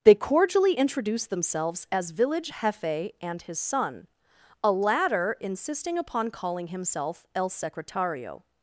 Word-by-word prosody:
They 215 - +13
cordially 370 - +5
introduced 255 -6 0
themselves 170 -2 -1
as 185 -2 0
village 295 - 0
Jefe 205 -5 -1
and 170 0 -6
his 170 -2 -6
son; 270 -1 -2 0.6
a 210 - +6
latter 210 - +2
insisting 295 - -4
upon 230 -9 -2
calling 175 -3 -5
himself 175 -2 -4
"el 185 0 0
secretario." 160 -3 -5
195 Hz, 125 wpm, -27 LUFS, 175-265 Hz, 0.6 s, They